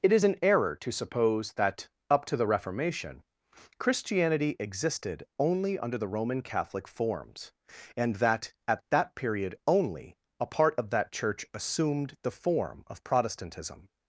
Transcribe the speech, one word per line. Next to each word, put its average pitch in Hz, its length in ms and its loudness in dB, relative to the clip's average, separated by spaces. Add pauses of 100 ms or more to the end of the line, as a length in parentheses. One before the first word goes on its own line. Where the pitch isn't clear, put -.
It 190 80 6
is 208 140 6
an 202 180 4
error 123 340 4
to - 160 -6
suppose 110 600 0
that, - 360 0 (200)
up 143 160 4
to 139 120 -2
the 113 100 2
Reformation, 101 720 -2 (580)
Christianity 165 800 2
existed 101 680 -4 (140)
only 185 400 0
under 120 200 -4
the 104 100 -2
Roman 117 340 -2
Catholic 98 460 -4
forms, 82 640 -4 (460)
and 117 180 0
that, 113 380 2 (120)
at 113 240 0
that - 240 2
period 101 420 -4 (120)
only, 147 480 0 (240)
a 120 60 0
part 156 300 2
of 110 160 -2
that 110 200 0
church - 320 -4 (100)
assumed 143 680 -2
the 127 100 -2
form 123 560 -2
of - 160 -14
Protestantism. 92 840 -2 (180)